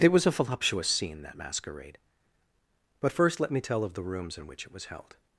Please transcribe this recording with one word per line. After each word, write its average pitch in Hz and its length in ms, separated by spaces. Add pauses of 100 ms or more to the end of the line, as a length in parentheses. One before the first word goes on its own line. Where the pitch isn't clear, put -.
It 170 100
was 180 140
a 180 60
voluptuous 117 560
scene, 78 340
that 73 160
masquerade. 73 640 (1040)
But 139 100
first 170 260
let 151 140
me 135 80
tell 110 240
of 90 120
the 98 60
rooms 90 360
in 76 80
which 71 180
it - 80
was 92 140
held. - 320 (200)